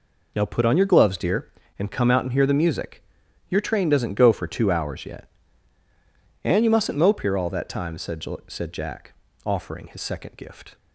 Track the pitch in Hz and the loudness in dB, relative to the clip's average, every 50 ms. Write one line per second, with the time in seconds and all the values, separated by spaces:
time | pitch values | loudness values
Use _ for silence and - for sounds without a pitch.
0 | _ _ _ _ _ _ _ 107 104 - - - 117 117 127 170 196 196 185 151 | _ _ _ _ _ _ _ -2 -2 0 0 0 2 2 4 2 4 6 6 6
1 | 113 98 95 - - 87 92 123 - - _ - _ _ _ - - 104 - - | 6 6 2 -2 -2 -2 -2 -2 -4 -10 _ -20 _ _ _ -8 -6 -6 -2 0
2 | 123 120 123 131 - 135 120 135 139 135 143 143 160 170 120 80 - - - - | 2 2 2 2 0 -2 0 0 2 2 2 2 2 0 0 -2 -6 -10 -14 -20
3 | _ _ _ _ _ _ _ _ _ _ 175 202 - - 226 208 190 160 143 135 | _ _ _ _ _ _ _ _ _ _ -2 -2 0 0 -2 0 2 2 2 2
4 | 120 92 95 101 123 120 107 - - - - - 117 98 90 82 76 73 67 - | 0 -2 4 6 6 6 6 4 -4 -8 -2 0 2 2 2 0 -2 -4 -6 -10
5 | - - - - - _ _ _ _ _ _ _ _ _ _ _ _ _ _ _ | -10 -12 -12 -14 -16 _ _ _ _ _ _ _ _ _ _ _ _ _ _ _
6 | _ _ _ _ _ _ _ _ - - 156 214 233 220 220 220 - - - 143 | _ _ _ _ _ _ _ _ -2 0 2 2 2 2 2 2 0 -2 0 2
7 | 160 196 208 - - 101 95 95 90 87 92 87 - - - 104 90 82 82 80 | 2 2 2 2 -2 -2 0 0 -2 -2 -4 -4 -6 -6 -6 -6 -6 -6 -6 -8
8 | - - 85 80 - - 85 - - - - - 87 80 - - 78 78 65 - | -6 -8 -8 -6 -6 -8 -8 -10 -10 -16 -8 -8 -8 -6 -6 -6 -6 -6 -8 -10
9 | - - _ _ _ _ _ _ _ 101 101 92 - - - - - - - - | -16 -20 _ _ _ _ _ _ _ -4 -4 -4 -4 -8 -12 -12 -12 -14 -14 -14
10 | - - 95 - - - - - - - - - - - - _ _ _ | -8 -8 -8 -8 -10 -16 -14 -14 -16 -16 -14 -18 -20 -20 -20 _ _ _